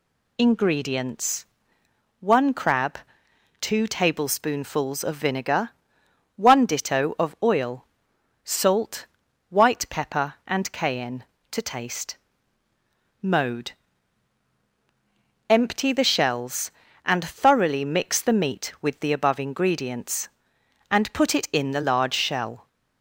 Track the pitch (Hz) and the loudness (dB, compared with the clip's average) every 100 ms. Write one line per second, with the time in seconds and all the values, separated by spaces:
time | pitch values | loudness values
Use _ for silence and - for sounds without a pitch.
0 | _ _ _ - 240 226 196 147 139 131 | _ _ _ 2 2 4 2 2 -2 -2
1 | 127 - - - - _ _ _ _ _ | -4 -6 -6 -6 -10 _ _ _ _ _
2 | _ _ 185 233 277 254 170 131 135 - | _ _ 2 4 4 0 0 0 -2 -6
3 | - _ _ _ _ _ - 220 220 - | -20 _ _ _ _ _ -2 -2 -2 0
4 | 180 147 143 - 156 143 139 151 135 139 | 0 0 -4 -4 -4 -4 -4 -4 -2 -4
5 | - 147 147 131 131 151 226 _ _ _ | -6 -2 -2 -2 0 0 -2 _ _ _
6 | _ _ _ - 214 269 233 147 - 135 | _ _ _ 2 6 6 6 0 0 0
7 | 147 - 160 - 233 175 123 127 _ _ | 0 -2 -4 0 0 2 -2 -8 _ _
8 | _ _ _ _ - - 190 190 - - | _ _ _ _ -8 0 2 2 -2 -12
9 | - _ _ _ _ 190 240 - - - | -16 _ _ _ _ 4 4 4 -6 -6
10 | 147 151 143 - - 190 185 - 156 123 | -4 -4 -4 -8 -6 -4 -4 -4 -4 -4
11 | 123 127 - _ _ - - 127 120 - | -8 -10 -14 _ _ -8 -6 -10 -10 -10
12 | - - _ _ _ _ _ _ _ _ | -10 -14 _ _ _ _ _ _ _ _
13 | _ _ 190 170 127 120 - - _ _ | _ _ -2 0 0 -6 -12 -16 _ _
14 | _ _ _ _ _ _ _ _ _ _ | _ _ _ _ _ _ _ _ _ _
15 | _ _ _ _ - 226 240 - 269 262 | _ _ _ _ 2 2 2 -2 -2 2
16 | 254 - 135 120 123 - - _ _ _ | 2 2 0 0 -6 -8 -8 _ _ _
17 | - 180 170 - 262 269 170 139 139 165 | -2 -2 -2 4 4 6 2 0 -2 -2
18 | - - - 220 165 107 - - 151 - | -2 -2 2 2 0 -4 -12 -4 -4 -2
19 | 151 143 139 135 139 135 185 160 127 123 | -2 2 2 0 -6 -2 -2 0 -4 -8
20 | - - - _ _ _ _ _ _ 202 | -6 -8 -8 _ _ _ _ _ _ 0
21 | 214 - 302 294 - 151 135 139 143 127 | 0 0 0 0 -2 -2 -2 -2 0 0
22 | 131 - - 135 110 117 _ _ _ _ | 0 -2 -2 -2 -4 -10 _ _ _ _